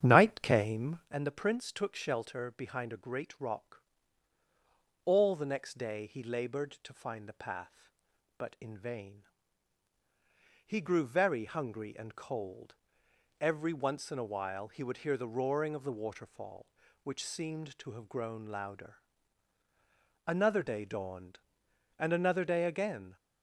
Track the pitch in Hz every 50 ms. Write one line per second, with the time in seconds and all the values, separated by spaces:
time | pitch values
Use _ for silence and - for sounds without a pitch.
0 | - 127 117 165 208 220 - - - - 135 107 104 110 110 110 120 143 170 165
1 | _ _ 147 143 143 143 139 - - 202 233 247 - - - - 208 196 - -
2 | - 156 131 113 113 - - 127 120 123 117 - 131 - - 131 120 117 113 104
3 | - 123 123 131 156 _ - _ 139 117 107 - _ _ - - _ _ _ _
4 | _ _ _ _ _ _ _ _ _ _ _ _ _ _ _ _ _ _ _ _
5 | _ 180 180 202 208 202 190 151 147 139 139 131 - - - 120 123 110 107 107
6 | 107 104 - 135 120 117 120 120 123 120 131 139 147 143 - - - - 135 -
7 | - 127 113 110 104 101 107 _ - 113 95 90 90 - _ - - _ _ _
8 | _ _ _ _ _ _ _ _ 123 113 - _ - 113 110 95 98 120 120 110
9 | 98 98 101 101 - _ _ _ _ _ _ _ _ _ _ _ _ _ _ _
10 | _ _ _ _ _ _ _ _ _ _ - _ _ _ 208 220 156 170 180 170
11 | 147 117 123 175 190 196 156 117 110 - - 160 143 117 104 110 107 104 - -
12 | 110 110 - - - - 139 113 101 95 95 117 - - - _ _ _ _ _
13 | _ _ _ _ _ _ _ _ 147 160 160 151 156 165 170 139 139 135 147 147
14 | - - 156 131 117 101 104 98 98 95 95 98 104 110 - - 139 123 127 -
15 | - 151 139 117 123 113 110 127 131 135 139 147 156 151 151 143 127 143 120 107
16 | 107 107 98 - 117 - _ - 107 101 98 92 - _ _ _ _ - _ _
17 | _ 139 135 - - - - - 165 160 156 156 156 147 - - - 143 107 120
18 | 110 - - 131 117 113 113 110 110 107 104 101 101 101 101 98 - 104 - -
19 | _ _ _ _ _ _ _ _ _ _ _ _ _ _ _ _ _ _ _ _
20 | _ _ _ _ _ - 170 180 202 220 202 208 127 123 113 107 104 95 - 104
21 | 95 92 92 90 90 90 92 - _ _ _ _ _ _ _ _ _ _ _ -
22 | 151 160 170 175 175 185 180 185 180 170 175 170 170 175 151 185 196 214 160 107
23 | 95 92 98 _ _ _ _ _